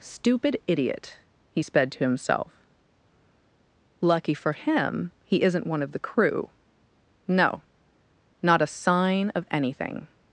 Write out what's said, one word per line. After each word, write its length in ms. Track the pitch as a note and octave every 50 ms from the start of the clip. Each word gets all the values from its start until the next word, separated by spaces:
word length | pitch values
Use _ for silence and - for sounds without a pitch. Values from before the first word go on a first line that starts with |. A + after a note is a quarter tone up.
"Stupid 560 | - - - - - A#3+ B3+ B3 - D4 B3+ - _
idiot!" 520 | - F3 D3+ B2+ - - - - - - - _ _ _ _ _ _
he 100 | _ D#3+
sped 320 | D3+ - - D#3 C3 C3
to 60 | - - C#3
himself. 480 | B2+ B2 C3 - - - - - - _ _ _ _ _ _ _ _ _ _ _ _ _ _ _ _ _ _ _ _ _ _ _ _ _ _ _ _ _ _
"Lucky 320 | - E3+ E3+ E3 - -
for 200 | D3 - - D#3
him 600 | D3 - - D4+ D#4+ B3+ D3 - - - F3 F3 _ _ _
he 180 | _ G3 E3
isn't 240 | - F#3+ F3 F3 -
one 160 | E3 D#3+ D3+
of 100 | C#3+ C#3+
the 60 | C#3+ -
crew. 520 | - - - - G3+ D3 - - - - _ _ _ _ _ _ _ _ _ _ _ _ _ _ _
No, 360 | - F#3 F#3 F3 C3+ - D3+ _ _ _ _ _ _ _ _ _ _ _ _ _ _ _ _
not 220 | - F3 E3+ D#3+
a 40 | D3+
sign 640 | - - - - F#3 F3+ F3+ F#3 F#3+ F#3+ G3 G3 G#3 -
of 100 | F3 E3+ _
anything." 560 | - D3+ C#3 B2+ C#3+ _ - - - - D3+ - _ _ _ _